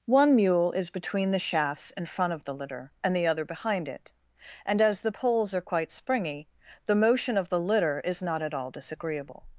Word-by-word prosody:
One 275 +3 +7
mule 180 -5 +4
is 180 -2 -1
between 190 +1 -2
the 190 - +2
shafts 155 -5 0
in 175 -3 -8
front 180 0 -1
of 155 -3 -9
the 140 - -7
litter, 135 -1 -10
and 185 -1 +1
the 175 -1 +1
other 160 -1 0
behind 180 0 -3
it, 130 - -11 0.5
and 205 +2 +2
as 210 -3 +4
the 220 - -1
poles 225 -2 0
are 180 -1 -3
quite 165 -3 -1
springy, 155 - -2 0.4
the 210 - +2
motion 235 +2 +3
of 185 -2 0
the 175 - +1
litter 170 -6 +1
is 180 0 +1
not 165 -3 -2
at 155 -1 -4
all 130 -2 -5
disagreeable. 155 -3 -7
180 Hz, 205 wpm, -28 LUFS, 155-205 Hz, 0.5 s, One